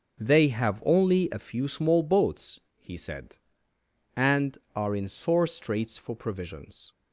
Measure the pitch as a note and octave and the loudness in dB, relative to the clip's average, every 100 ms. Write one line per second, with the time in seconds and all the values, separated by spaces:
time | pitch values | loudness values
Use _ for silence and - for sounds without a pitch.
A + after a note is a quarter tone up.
0 | _ _ A2 D#3 D3+ A2+ A#2 G#2 - F3 | _ _ 4 4 4 2 -2 0 2 4
1 | F#3+ F#3 F3+ G#2 - A#2 C#3+ - D#3 E3+ | 4 2 2 -4 -6 -4 -4 -2 2 2
2 | D#3 G3 A#2+ D2+ - - _ _ - F2 | 4 2 2 -2 -10 -12 _ _ -12 -10
3 | - C#2+ B1+ - _ _ _ _ _ _ | -8 -8 -12 -20 _ _ _ _ _ _
4 | _ - C3 C#3+ C#3 - _ - G#2 G2+ | _ -2 0 0 -2 -6 _ -4 -2 -2
5 | G2 - - E3+ E3 - - G#2+ A2 - | 0 0 2 2 2 -4 -4 -2 -2 -8
6 | - A2+ A#2 F#2+ E2 D#2 - - - _ | -10 -6 -6 -6 -8 -10 -16 -16 -18 _
7 | _ | _